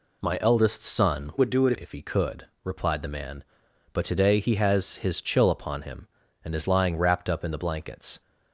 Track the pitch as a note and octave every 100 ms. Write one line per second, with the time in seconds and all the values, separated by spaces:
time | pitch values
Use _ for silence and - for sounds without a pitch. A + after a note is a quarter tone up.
0 | _ _ F#2 F2+ A2 A#2 G#2+ - - -
1 | F#2+ D2 D2 G2+ A#2+ B2+ C3 A#2+ - -
2 | - G2+ D2+ - - _ F#2 - E2 D#2
3 | D2 C#2+ C#2 C#2+ - _ _ _ _ -
4 | - F2+ G2 G#2 B2 G#2 G2+ G2+ - -
5 | F#2+ - - C3+ G#2 D#2+ - C#2+ D2 C2+
6 | - _ _ _ E2 D#2+ F2 F#2 F#2 E2
7 | F2 F2 - E2 E2 D#2 E2+ D#2+ - -
8 | - - _ _ _